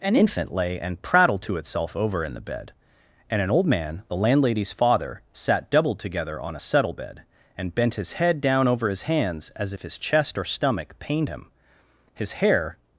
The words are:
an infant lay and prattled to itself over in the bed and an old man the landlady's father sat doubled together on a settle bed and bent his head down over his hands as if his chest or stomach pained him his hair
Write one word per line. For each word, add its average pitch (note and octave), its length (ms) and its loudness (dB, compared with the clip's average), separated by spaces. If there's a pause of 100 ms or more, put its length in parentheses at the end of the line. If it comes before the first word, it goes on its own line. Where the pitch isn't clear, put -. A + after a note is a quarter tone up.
an A#2 120 2
infant E3+ 360 4
lay F2+ 280 -2
and F2+ 220 -6
prattled D#3 420 4
to F#2+ 140 -4
itself E2 380 -4
over F#2+ 300 -2
in C#2+ 80 -8
the A1+ 80 -10
bed A1+ 300 -10 (580)
and G#2+ 100 0
an F#2+ 120 0
old F3+ 160 2
man E2+ 420 -2
the F2+ 60 -6
landlady's A2+ 580 2
father G2 480 0 (100)
sat - 380 0
doubled C#3+ 300 2
together D#2+ 420 -6
on D#2 140 -8
a D2 60 -6
settle A2+ 340 2
bed A#1+ 300 -12 (340)
and F#2 180 -6
bent A#2 200 2
his - 180 -4
head E3+ 260 2
down C3+ 300 4
over A#2+ 200 2
his G2 140 -2
hands G2+ 540 -2
as G2 160 -4
if G2 100 -8
his - 160 -8
chest - 400 0
or F#2+ 80 -4
stomach - 540 -2
pained D3+ 300 -2
him - 220 -10 (640)
his - 200 -4
hair G2+ 440 2 (220)